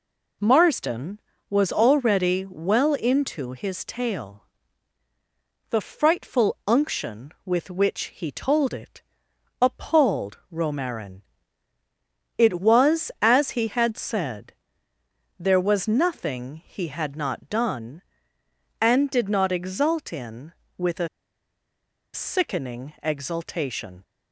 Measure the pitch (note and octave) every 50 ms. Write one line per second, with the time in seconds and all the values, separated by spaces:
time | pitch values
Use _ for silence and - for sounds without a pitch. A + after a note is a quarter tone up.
0 | _ _ _ _ _ _ _ _ G3+ G#3+ B3+ D4+ F4 E4+ - - - C3 A#2 A2+
1 | C3 F3 G#3 - _ _ _ _ _ _ G3 G3+ G3 - - - A3+ B3 D4 D4
2 | A#3 A3+ G3+ F#3+ F3+ F3+ F3+ F#3 F#3+ F#3+ F3+ - E3 F3 G#3 A#3+ C#4 D#4 D4+ -
3 | G3+ B3 C4 C#4+ C#4+ - - - C3+ B2 B2+ - - G3 F3+ - - - - A#3+
4 | B3 A#3+ G#3 D3 G#2+ G2 G2+ G2+ _ _ _ _ _ _ _ _ _ _ _ _
5 | _ _ _ _ _ _ _ _ _ _ _ _ _ _ - G#3+ - - - -
6 | - D#4 E4 - - - - B3+ A3 G3 - _ _ - A3+ C#4 D4 - - -
7 | - B2 G#2+ G#2 B2 D3+ - _ _ F#3 F3+ E3+ - - F3+ F3+ G3 G3 _ -
8 | - - _ - F3 D3 - - - - D4 D#4 D4 B3 - A2+ A2+ _ _ -
9 | _ _ _ _ _ _ _ _ _ _ _ _ A#3+ B3+ _ - - - - D#4+
10 | C#4+ A3 D#3+ B2+ G2+ G#2 - _ _ _ F3 D#3+ E3 D3+ D3 C#3+ C3 B2+ A#2+ A2+
11 | G#2 F#2+ F#2 F#2 _ _ _ _ _ _ _ _ _ _ _ _ _ _ _ _
12 | _ _ _ _ _ _ _ - A#3 A3+ F3+ E3+ F3+ G#3+ A3+ A#3+ C4+ D4 E4 D#4+
13 | - - - _ - A3+ A#3+ C#4 C#4+ - - B3 A3+ G#3+ - A#3+ A#3 A#3 A3 -
14 | - - - G3+ D#3+ C3 A2 G#2 G#2+ - _ _ _ _ _ _ _ _ _ _
15 | _ _ _ _ _ _ _ _ F3 G3 F#3+ F#3 F3+ G3+ G#3 G3 - G#3+ G#3+ B3
16 | E4+ F4+ - - - D#3 C3 B2 B2 B2+ D3+ D#3+ _ - - - F3+ D3+ C3 D#3+
17 | D#3+ C#3+ C#3 D3+ D3+ C#3 B2 - - _ G#3 A3 A#3+ G#3+ D3 A#2+ A2 A2+ C#3 F3+
18 | _ _ _ _ _ _ _ _ _ _ _ _ _ _ _ _ A3 A3+ B3 C4
19 | C#4+ C4+ - B3 A3 F#3+ G#3 G3 F#3+ F#3 F#3 F3 F3+ F#3+ F#3 G#3 C#4+ D#4 E4 D#4+
20 | _ - F3+ C#3+ A#2+ A2+ A2 A#2 C#3 E3 _ _ _ _ _ - F3+ F3 E3 -
21 | F3 D#3+ _ _ _ _ _ _ _ _ _ _ _ _ _ _ _ _ _ _
22 | _ _ - - - - - F#4 F4 - - E3 C3+ B2+ A#2+ B2 C3 D3 - _
23 | - D#3 D3+ C#3 C3 - E3+ E3+ E3 - - F3+ D3 C3 - - - F#2+ F2+ F#2
24 | - _ _ _ _ _